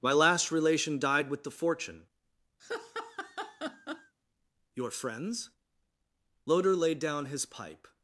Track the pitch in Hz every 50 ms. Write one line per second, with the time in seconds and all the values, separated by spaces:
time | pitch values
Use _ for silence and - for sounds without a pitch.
0 | - 127 139 147 156 165 175 170 - - 160 160 156 160 160 156 - 160 147 135
1 | 143 139 139 143 143 135 143 139 - 143 - - 165 170 165 160 - - 82 80
2 | 82 _ _ _ _ _ _ _ _ _ _ _ - - - - - - - 453
3 | 453 - - - - - - 381 427 - - _ - 311 - - - 294 311 -
4 | - _ _ _ _ _ _ _ _ _ _ _ _ _ _ 127 123 117 - -
5 | - 127 113 117 160 208 240 233 - - _ _ _ _ _ _ _ _ _ _
6 | _ _ _ _ _ _ _ _ _ 135 160 180 185 190 190 180 165 165 156 139
7 | 156 156 147 147 143 131 147 135 - - - - 101 80 78 _ - - _ _